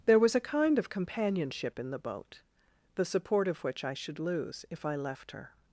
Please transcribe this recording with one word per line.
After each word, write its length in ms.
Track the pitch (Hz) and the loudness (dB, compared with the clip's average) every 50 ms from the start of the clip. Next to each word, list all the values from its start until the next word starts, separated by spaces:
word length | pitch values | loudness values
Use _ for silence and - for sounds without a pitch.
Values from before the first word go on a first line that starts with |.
| _ | _
There 120 | - 220 220 | 8 8 8
was 140 | 226 226 - | 8 6 4
a 80 | 247 | 2
kind 380 | - - - 294 302 320 302 240 | 0 0 0 2 4 4 4 2
of 100 | 180 - | 2 -2
companionship 880 | - 202 180 - - 226 214 202 196 185 151 135 - - - 123 _ | -4 -4 -4 -4 -2 -2 0 0 0 0 -2 -4 -4 -6 -6 -6 _
in 140 | - 123 131 | -6 -8 -6
the 80 | 135 123 | -8 -6
boat, 420 | - 120 98 101 - _ - - _ _ _ _ _ _ _ _ _ _ _ | -6 -6 -8 -8 -10 _ -20 -20 _ _ _ _ _ _ _ _ _ _ _
the 100 | - 185 | -2 -2
support 420 | - - 185 180 - 214 202 196 | 0 0 -4 0 2 0 2 2
of 160 | 190 160 - - | 0 -2 -4 -6
which 200 | 131 131 - - | -6 -6 -4 -6
I 100 | 131 135 | -6 -6
should 240 | - - - 147 | -6 -10 -10 -8
lose 480 | 147 156 175 180 160 127 - - - - _ | -6 -4 -4 -2 -4 -4 -6 -10 -14 -12 _
if 120 | 170 - - | -14 -6 -6
I 120 | 151 147 | -4 -4
left 380 | 143 139 139 131 - - - | -4 -4 -6 -8 -10 -14 -16
her. 240 | - - 120 - _ _ _ _ | -14 -14 -16 -16 _ _ _ _